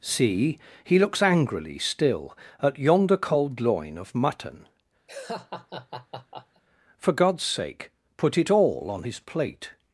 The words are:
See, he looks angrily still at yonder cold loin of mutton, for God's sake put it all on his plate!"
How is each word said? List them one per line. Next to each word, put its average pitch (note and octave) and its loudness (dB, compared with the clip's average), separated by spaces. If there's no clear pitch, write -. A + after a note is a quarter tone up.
See, A#2+ 0
he F3+ 4
looks G3 2
angrily A2+ 2
still E2+ -2
at C#3+ 0
yonder F3+ 4
cold C#3+ -2
loin E2 0
of - -16
mutton, A#2+ -4
for - 0
God's F3+ 2
sake - -8
put - 2
it E3 0
all A#2+ 4
on G2 -8
his A#2+ -10
plate!" - -8